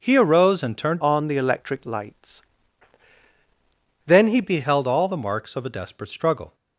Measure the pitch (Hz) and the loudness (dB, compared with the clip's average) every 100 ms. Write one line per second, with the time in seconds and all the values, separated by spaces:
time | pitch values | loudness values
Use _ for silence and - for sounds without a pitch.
0 | - 269 180 165 185 190 127 107 151 165 | 2 2 4 6 4 2 -4 -4 -4 0
1 | 147 147 151 139 131 123 - 135 127 110 | 0 0 0 -2 0 -2 -4 -10 -6 -10
2 | 104 _ - - _ _ _ _ _ _ | -10 _ -20 -20 _ _ _ _ _ _
3 | _ _ _ _ _ _ _ _ _ _ | _ _ _ _ _ _ _ _ _ _
4 | - 180 220 240 196 170 135 143 127 135 | 4 4 6 2 0 -4 0 -2 0 -2
5 | 185 180 104 107 - 135 123 101 90 - | -2 -4 -4 -6 -6 -10 -8 -10 -12 -14
6 | 104 - 160 151 85 _ _ | -16 -4 -2 -2 -10 _ _